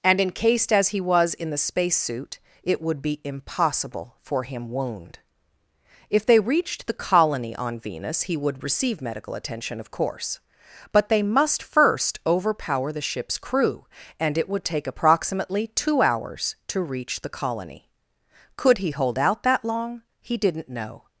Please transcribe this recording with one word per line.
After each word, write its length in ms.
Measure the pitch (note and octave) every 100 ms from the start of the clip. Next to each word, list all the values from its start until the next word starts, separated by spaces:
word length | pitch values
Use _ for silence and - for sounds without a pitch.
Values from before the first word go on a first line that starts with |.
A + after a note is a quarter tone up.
And 160 | F#3 F#3+
encased 540 | F#3+ - A#3 A#3+ -
as 160 | G#3 G3
he 120 | G3
was 320 | F3+ F3 E3+
in 180 | - D#3+
the 60 | D3
spacesuit, 800 | - - F3 - - A#2+ C#3+ - _ _
it 180 | - F3+
would 200 | D#3+ D3
be 200 | D3+ D3
impossible 920 | C#3+ C#3 - - E3 - B2+ G#2 G2+ _
for 220 | - C3+
him 260 | C3 B2+ A#2
wound. 500 | B2+ C3 G#2 E2 - _ _ _ _ _ _ _ - _
If 160 | G#3
they 140 | - A3+
reached 480 | G3 D#4 - - -
the 60 |
colony 640 | - - F3+ D#3 C#3 A#2
on 240 | - A#2+ A#2
Venus 440 | A2 E2 G2+ -
he 120 | -
would 280 | D#3 C#3+ C3+
receive 380 | C#3 - C4 F3+
medical 340 | B2+ A2 -
attention, 440 | A2 - A2+ - A2
of 120 | A2
course. 480 | - D3+ - - - _ _ - - -
But 180 | G#3 G#3
they 140 | G#3+
must 380 | G3+ A#3+ D4+ -
first 580 | - D4+ C4 B2 - -
overpower 680 | D#3 F3+ G3+ G#3+ - C3+ C#3
the 100 | D3+
ship's 360 | - C3 - -
crew, 480 | - C4+ A3 A#2 _ - - -
and 180 | D#3+ D3+
it 120 | -
would 140 | G3
take 240 | - D#3 C#3
approximately 800 | - D#3 E3 - F#3+ F#3+ G3 A3
two 340 | - - D4
hours 540 | D#3 A#2 - D#2+ - - -
to 140 | G3
reach 400 | E3 C3 B2 -
the 80 | -
colony. 600 | - C3+ A2+ F2 C2+ _ _ _ _ _ _ _ -
Could 220 | C4 A#3+
he 120 | F#3
hold 280 | C#3+ C3 A#2+
out 240 | D3+ G#3+
that 220 | B3+ C4
long? 360 | A3+ A3+ A#3 A#3+ _ _
He 160 | - A#3
didn't 320 | G3 D#3 -
know. 340 | B2 A2 G#2 _ _